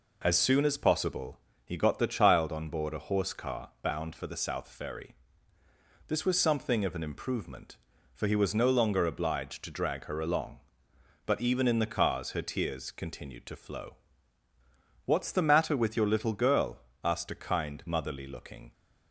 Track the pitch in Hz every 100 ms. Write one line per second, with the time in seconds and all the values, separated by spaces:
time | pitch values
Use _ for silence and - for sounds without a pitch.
0 | _ _ 90 87 - 135 147 143 101 87
1 | 82 69 65 - _ _ _ 87 107 -
2 | 117 - 101 87 80 78 80 78 78 76
3 | - 98 90 - 71 60 60 _ 82 76
4 | 80 - 82 80 - 65 - - 71 58
5 | - - _ _ _ _ _ _ _ _
6 | - 156 185 175 165 147 - 117 98 82
7 | 80 71 - 123 87 58 - - _ _
8 | _ - 104 104 98 107 123 127 107 95
9 | 85 78 82 73 69 - - 76 82 71
10 | - 78 80 87 57 58 _ _ _ _
11 | _ _ - 104 120 127 127 117 110 -
12 | 80 65 65 87 80 101 80 65 - -
13 | 85 - 71 60 - - - 69 50 -
14 | _ _ _ _ _ _ _ _ _ _
15 | - 165 - - 156 151 - 139 113 117
16 | 104 104 117 104 127 135 64 - _ _
17 | 85 82 - 85 - 87 76 73 - 82
18 | 73 69 67 62 - 57 57 _ _ _
19 | _